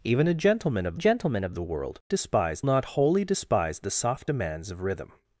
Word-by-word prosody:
Even 125 +8 +3
a 175 - +4
gentleman 165 - +2
of 90 - -5
gentleman 175 - +2
of 95 -1 -5
the 85 - -6
world 85 -1 -6
despise - - 0
not 135 -1 +2
wholly 160 +8 +3
despise 85 - 0
the 100 - -6
soft 120 +5 0
demands 80 - -4
of 90 0 -11
rhythm. 95 -4 -5
125 Hz, 190 wpm, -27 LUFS, -, -, a